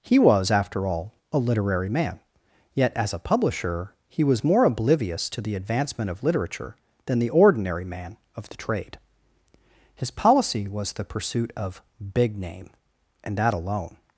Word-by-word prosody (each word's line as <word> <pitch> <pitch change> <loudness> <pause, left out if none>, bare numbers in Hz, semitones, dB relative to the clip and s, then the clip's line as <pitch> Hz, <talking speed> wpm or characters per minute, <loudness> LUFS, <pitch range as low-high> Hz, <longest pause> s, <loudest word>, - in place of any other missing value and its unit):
He 260 +2 +5
was, 100 - +6
after 100 -2 +1
all, 95 +4 -4 0.2
a 150 - +2
literary 100 -7 0
man; - - -2 0.5
yet 130 -3 +2
as 105 -4 -1
a - - -6
publisher 85 +2 -1 0.2
he 155 - 0
was 130 -6 +2
more 200 - +6
oblivious 110 - +1
to 120 - -7
the 105 -1 -4
advancement 115 +2 -3
of 90 +1 -9
literature - - -2 0.3
than 130 -3 0
the 120 0 +1
ordinary 110 - +5
man 90 -1 -11 0.2
of - - -12
the - - -15
trade. - - -5 1.0
His 130 -1 -5
policy 215 - +4
was 100 -1 -5
the - - -7
pursuit 115 -1 -4
of 95 -3 -8 0.3
"big" 120 -3 +2
name, 90 -4 -11 0.5
and 100 - -6
that 115 +2 +3
alone. 95 0 -5
105 Hz, 160 wpm, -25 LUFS, 95-125 Hz, 1.0 s, was